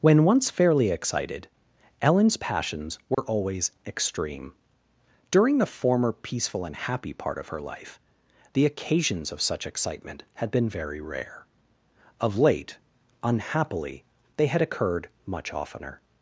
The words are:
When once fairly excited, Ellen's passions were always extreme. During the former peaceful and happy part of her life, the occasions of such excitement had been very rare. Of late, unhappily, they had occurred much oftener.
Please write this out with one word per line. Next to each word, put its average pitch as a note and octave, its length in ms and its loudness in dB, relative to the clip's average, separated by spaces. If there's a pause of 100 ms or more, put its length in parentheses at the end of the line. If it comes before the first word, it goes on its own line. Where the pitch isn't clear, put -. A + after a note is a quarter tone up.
When D#3 220 8
once A#3+ 260 4
fairly D3+ 400 4
excited, D2+ 580 -4 (540)
Ellen's G3 340 6
passions D#2 640 -4 (120)
were B2+ 160 -2
always G2 460 -2 (140)
extreme. C#2+ 680 -6 (760)
During B3+ 280 6
the A3+ 80 4
former B2 480 2
peaceful - 500 -6
and D#2+ 100 -8
happy B2 380 -6
part D2 260 -6
of C#2 120 -10
her D#2 100 -6
life, - 400 -12 (520)
the C3+ 120 2
occasions C#3+ 680 -2
of D#2 100 -8
such - 240 -4
excitement - 560 -8 (120)
had A2 180 -4
been A#2+ 160 2
very D#2 320 -6
rare. D2 460 -10 (760)
Of G#2 180 0
late, A#2+ 400 2 (460)
unhappily, G#2 800 -2 (320)
they D3+ 100 4
had D#3 160 0
occurred F2 460 -2 (180)
much F2 260 -8
oftener. D2 480 -10 (220)